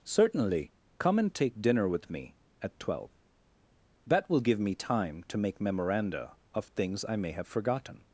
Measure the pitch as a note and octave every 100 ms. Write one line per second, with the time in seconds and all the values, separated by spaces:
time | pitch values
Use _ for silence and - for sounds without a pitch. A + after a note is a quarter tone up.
0 | - - A3+ D#3 G#2 E2+ C#2+ _ _ _
1 | F3 G#3+ G#3 - C3+ A2 A2+ A#2+ G2 F2
2 | - D#2 C2 _ _ _ G2 _ - D2
3 | G#1 _ _ _ _ _ _ _ _ _
4 | - F3 - D#3 A#2 G#2+ G2+ F#2 - A#2
5 | F2 D#2+ - A2 G#2 - G2+ F#2+ F2+ G#2
6 | G#2 D2+ A#1+ - _ G#2+ - - F#2 G2
7 | - G#2+ F2 E2 F2 A2+ A2 C3 - F2
8 | -